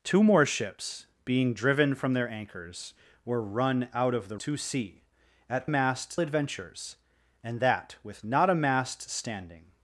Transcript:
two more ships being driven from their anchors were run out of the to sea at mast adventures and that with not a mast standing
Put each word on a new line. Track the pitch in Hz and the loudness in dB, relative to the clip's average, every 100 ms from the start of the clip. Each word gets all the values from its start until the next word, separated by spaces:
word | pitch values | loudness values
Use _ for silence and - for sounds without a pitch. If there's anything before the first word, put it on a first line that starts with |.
two | - 185 | 4 6
more | 214 185 | 8 8
ships | 139 - 104 - - - - _ | 6 0 -6 -8 -12 -12 -18 _
being | - 127 127 | -2 2 2
driven | 107 123 139 143 | 2 2 4 2
from | 135 135 | 2 0
their | 127 120 | 0 -2
anchors | 110 104 92 87 87 - _ _ _ | -6 -12 -14 -14 -14 -16 _ _ _
were | 120 120 | -4 -4
run | 104 107 131 127 123 | -2 0 2 0 -2
out | 120 127 | -2 0
of | 123 95 | 0 -6
the | 104 | -8
to | - 147 | -6 -6
sea | - 135 101 - _ _ _ _ _ | -4 -6 -6 -12 _ _ _ _ _
at | 127 | -4
mast | - 143 131 127 - - | 0 2 2 0 -6 -4
adventures | 160 151 143 - 87 - - - _ _ _ _ | 0 0 -2 -6 -12 -14 -16 -18 _ _ _ _
and | 113 117 | -8 2
that | 127 113 - - | 2 2 -2 -16
with | 104 101 | -14 -12
not | 107 139 185 | -2 2 4
a | |
mast | 170 143 131 127 - - | 4 2 2 -2 -10 -10
standing | - - 104 87 82 87 _ | -8 -8 -10 -12 -18 -20 _